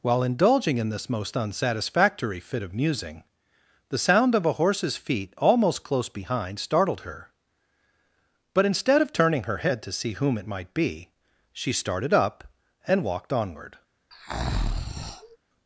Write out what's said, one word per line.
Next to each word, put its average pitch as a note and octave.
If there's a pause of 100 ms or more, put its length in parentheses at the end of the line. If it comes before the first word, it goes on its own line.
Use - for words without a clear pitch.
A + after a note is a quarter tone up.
While B2
indulging D#3+
in A2
this G#2
most A2+
unsatisfactory A2+
fit A2+
of F2+
musing, G2+ (680)
the B2
sound A3+
of G3
a D3+
horse's E3+
feet G2+
almost G3
close B2+
behind G2+
startled E3
her; - (1200)
but F#3+
instead C4
of -
turning D#3+
her G#2
head B2+
to -
see -
whom C3
it G2+
might F#2+
be, E2+ (420)
she -
started G#2+
up, - (420)
and F#3+
walked F2+
onward. G2 (1900)